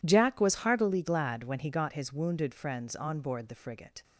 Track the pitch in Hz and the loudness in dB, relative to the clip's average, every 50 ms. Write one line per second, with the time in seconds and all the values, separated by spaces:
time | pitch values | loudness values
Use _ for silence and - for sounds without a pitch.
0 | - 156 190 214 233 262 - - 208 196 - - - 220 240 226 220 202 190 185 | 6 8 8 8 8 6 2 2 2 2 2 2 2 2 2 4 2 2 2 0
1 | 165 170 170 160 147 127 117 113 117 120 135 127 143 156 131 170 156 - - 147 | 0 0 0 0 0 -2 -4 -6 -4 -6 -6 -4 -4 -4 -2 -2 -2 -2 -4 -8
2 | 135 - 135 147 165 175 175 156 156 131 - - - 147 127 123 120 113 131 - | -8 -6 -4 -4 -2 -2 0 0 -2 -4 -4 -6 -6 -6 -6 -6 -6 -8 -8 -8
3 | 131 151 160 151 131 139 127 120 117 110 120 - - 127 117 - 85 - _ - | -6 -6 -6 -4 -4 -4 -4 -4 -6 -12 -16 -12 -10 -12 -12 -12 -14 -18 _ -20
4 | _ _ _ | _ _ _